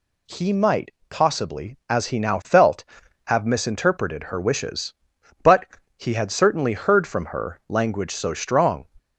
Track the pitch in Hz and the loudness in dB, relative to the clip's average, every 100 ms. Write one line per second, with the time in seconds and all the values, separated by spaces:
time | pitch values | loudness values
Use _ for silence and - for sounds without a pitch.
0 | _ _ _ - 180 196 208 120 - _ | _ _ _ -6 -2 2 2 0 -4 _
1 | _ - 156 - 90 73 90 131 - 120 | _ 0 0 2 -8 -8 -10 -14 -4 -4
2 | - 120 107 98 - 180 131 - - - | -2 -4 -2 -2 4 6 6 2 -14 -20
3 | _ _ - 117 107 120 - 107 180 185 | _ _ -2 0 0 -2 -2 0 0 0
4 | 92 76 - 92 95 131 - - - _ | -6 -6 -8 -4 -2 -2 -6 -8 -12 _
5 | _ _ _ _ 156 185 - - _ _ | _ _ _ _ 6 6 2 -20 _ _
6 | - 113 104 - 196 165 131 101 - 202 | -6 -4 -4 2 0 2 -2 -2 2 2
7 | - 98 87 65 55 - _ 107 113 101 | 2 -6 -6 -8 -8 -12 _ -2 -2 -4
8 | 90 - 90 80 - 131 165 78 62 _ | -6 -6 -6 -6 0 2 2 -2 -10 _
9 | _ | _